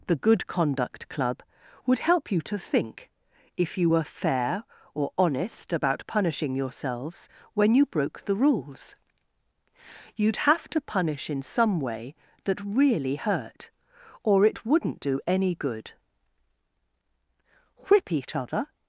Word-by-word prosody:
The 170 - +3
Good 220 +7 +3
Conduct 140 -7 -1
Club 125 -3 -2 0.4
would 255 0 +3
help 345 -6 +2
you 175 -4 +2
to 205 +5 -4
think, 115 - -3 0.4
if 175 0 -1
you 175 -2 +3
were 165 0 +4
fair 135 - -1 0.3
or 145 -2 -2
honest 180 - 0
about 140 -3 0
punishing 160 -9 0
yourselves 135 +2 -5 0.2
when 210 +2 +4
you 280 +2 +7
broke 150 - -3
the 200 - +1
rules. 280 +8 0 1.2
You'd 215 0 +2
have 300 +3 +3
to 315 - 0
punish 165 - -2
in 140 -2 -3
some 215 - +2
way 120 +1 -6 0.3
that 195 0 -1
really 200 - +2
hurt, 205 +7 -4 0.5
or 205 -2 +5
it 215 - +1
wouldn't 305 +8 +1
do 135 -1 -1
any 185 0 +2
good." 120 -8 -5 2.0
"Whip 400 - +5
each 145 -5 -2
other?" 130 - -2
175 Hz, 135 wpm, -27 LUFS, 140-215 Hz, 2.0 s, you